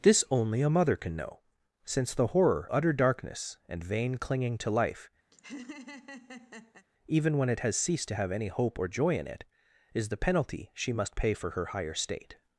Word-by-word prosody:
This 210 +1 +9
only 115 -1 +2
a 145 - +4
mother 175 +3 +5
can 85 -3 -7
know, 80 - -9 0.4
since 130 -2 -1
the 125 - +3
horror 180 +6 +3
utter 160 +3 +3
darkness, 130 -3 0
and 85 -1 -8
vain 115 +7 -1
clinging 125 -2 -2
to 110 - -2
life, 115 0 0 2.0
even 155 -2 +3
when 130 -2 +2
it 120 - 0
has 110 -5 +1
ceased 170 -5 +1
to 110 - -4
have 100 -3 -2
any 105 +1 -3
hope 120 +5 -1
or 90 - -1
joy - - +2
in - - -6
it, - - -11 0.5
is 115 -2 -2
the - - -4
penalty 170 - -1
she 125 - -2
must 105 -3 -3
pay 110 -2 +1
for - - -5
her - - -4
higher 80 0 -5
state." - - -4
120 Hz, 185 wpm, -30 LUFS, 105-145 Hz, 2.0 s, This